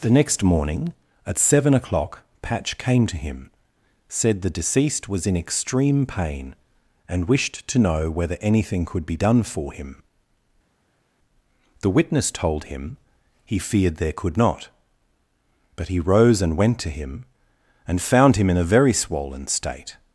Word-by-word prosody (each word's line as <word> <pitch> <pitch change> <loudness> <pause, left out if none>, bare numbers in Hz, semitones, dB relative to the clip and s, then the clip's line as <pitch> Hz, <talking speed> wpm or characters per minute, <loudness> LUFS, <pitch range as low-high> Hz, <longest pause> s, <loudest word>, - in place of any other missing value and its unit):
The 115 - -1
next 145 +3 +4
morning, 90 - 0 0.3
at - - -6
seven 145 -1 +5
o'clock, 125 - -3 0.2
Patch - - -5
came 125 -2 +2
to 95 -4 -6
him, 70 -4 -12 0.6
said 110 -5 0
the 95 - -2
deceased 135 - 0
was 100 -3 -4
in 95 -3 +1
extreme 135 - 0
pain, 70 - -7 0.5
and 90 +3 -4
wished 135 +1 0
to - - -2
know 80 -9 +2
whether 85 +2 -4
anything 105 -4 0
could 85 -1 -7
be 85 - -5
done 110 +7 +3
for - - -7
him. 70 -2 -15 1.8
The - - 0
witness - - +2
told 75 0 -4
him 70 -3 -12 0.4
he - - -4
feared 90 -6 0
there 80 -2 -5
could - - -5
not; - - +1 1.1
but 85 - -8
he 90 -1 -3
rose 105 +4 +5
and 80 -3 -1
went 115 +3 +2
to 85 - -5
him, 75 - -11 0.6
and 90 +1 -2
found 130 +2 +6
him 95 -3 +2
in 90 - +2
a 85 -1 -1
very 130 -1 +6
swollen 70 -7 -4
state. - - -4
95 Hz, 155 wpm, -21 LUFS, 80-120 Hz, 1.8 s, found